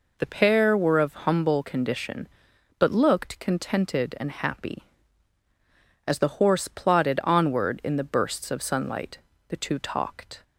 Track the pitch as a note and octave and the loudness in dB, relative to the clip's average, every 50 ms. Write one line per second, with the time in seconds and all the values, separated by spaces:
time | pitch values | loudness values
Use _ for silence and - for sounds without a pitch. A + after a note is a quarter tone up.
0 | _ _ _ _ - - - - G#3 G#3 A3 A3 A3 G#3+ G#3+ G3+ F3+ D#3+ D#3+ D#3 | _ _ _ _ -6 -6 0 2 4 4 6 4 4 4 4 4 4 4 4 4
1 | D3+ D3 - - - D#3 E3 E3+ D#3+ D#3 D3+ C#3+ C#3+ - - C3 B2+ A#2 B2 - | 2 0 -2 -4 -2 0 0 2 2 2 2 0 -2 -4 -4 -4 -2 -2 -4 -6
2 | - - - - - - _ _ _ _ _ _ _ _ _ _ F3 - - G#3+ | -6 -10 -10 -12 -14 -14 _ _ _ _ _ _ _ _ _ _ 0 2 4 2
3 | C#4+ D#4 G#3 F3+ - - - _ - - F3+ F3 - - - G3 F#3+ - - C#3 | 4 4 2 2 -2 -12 -16 _ -4 -2 -2 -2 -2 -4 -2 -2 -2 -2 -2 -4
4 | B2 - - - - C#3+ - - - D3 D3 - - - - - _ _ _ _ | -4 -4 -6 -8 -8 -8 -6 -4 -6 -6 -6 -6 -10 -10 -10 -10 _ _ _ _
5 | _ _ _ _ _ _ _ _ _ _ _ _ _ _ _ _ _ _ _ _ | _ _ _ _ _ _ _ _ _ _ _ _ _ _ _ _ _ _ _ _
6 | _ - C#3+ - D#3 C#3+ - - G3+ G3+ F#3+ F3+ - - _ - - F#3+ F3+ F3 | _ -6 -2 0 0 -2 2 2 4 4 4 2 0 -10 _ -2 2 4 4 4
7 | D#3 D#3 - - - - E3+ E3+ E3 D3 B2+ B2 G2+ F2+ C#3 - - C#3 D3 C#3 | 4 2 -2 -2 0 2 4 4 4 2 2 0 0 0 -2 -4 -4 -4 -4 -4
8 | C#3 C#3+ - B2 G2 - - - - - C#3 C3+ - - C#3+ C3 C3+ C3 A#2 - | -4 -2 0 0 0 0 -4 -12 -6 -6 -6 -6 -4 -4 -4 -4 -4 -4 -6 -8
9 | - - - - _ _ _ _ _ _ - - - - D3+ C#3 - - - - | -8 -10 -14 -20 _ _ _ _ _ _ -10 -10 -4 -6 -4 -6 -4 -6 -4 -4
10 | - - _ - - _ - - _ _ _ | -6 -6 _ -16 -20 _ -20 -20 _ _ _